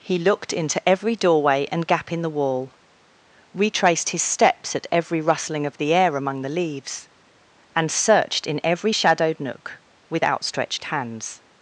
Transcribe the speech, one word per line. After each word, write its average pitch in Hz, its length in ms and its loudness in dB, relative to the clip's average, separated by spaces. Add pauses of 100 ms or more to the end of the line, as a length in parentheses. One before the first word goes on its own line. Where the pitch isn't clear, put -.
He 185 140 -2
looked 175 340 0
into - 380 -2
every 208 260 2
doorway 147 560 2
and 165 140 -2
gap 165 260 0
in 170 120 -4
the 160 60 -2
wall; 135 440 -2 (800)
retraced 185 560 2
his 170 140 -4
steps - 520 2
at - 160 -6
every 165 300 0
rustling 156 460 0
of 139 100 -8
the 151 160 0
air 175 240 4
among 135 240 -4
the 135 80 -6
leaves; 156 580 -6 (680)
and 160 160 2
searched - 560 2
in 147 160 -4
every 170 280 -2
shadowed 160 500 2
nook - 400 -10 (280)
with 160 160 -2
outstretched - 640 -4
hands. 117 560 -8 (200)